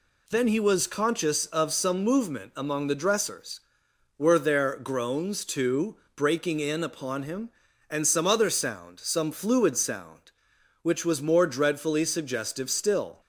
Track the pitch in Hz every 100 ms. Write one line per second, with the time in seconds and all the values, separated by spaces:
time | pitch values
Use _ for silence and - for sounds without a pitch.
0 | _ _ _ 220 247 220 202 185 - -
1 | 220 233 156 147 - 160 156 - 185 185
2 | 208 269 202 123 95 - 143 143 143 139
3 | 180 202 - 90 - - _ _ _ _
4 | _ _ 151 170 143 143 135 135 127 131
5 | 120 139 185 202 - 151 123 135 160 -
6 | _ - 143 165 175 151 147 156 160 -
7 | 135 135 139 185 226 _ _ _ _ 151
8 | 151 170 175 220 202 - 135 98 87 90
9 | - 170 156 147 202 254 190 127 - 104
10 | 82 80 _ _ _ _ _ _ 165 165
11 | 170 151 151 165 180 127 147 147 156 151
12 | 160 170 143 120 113 - 131 - 208 196
13 | 92 -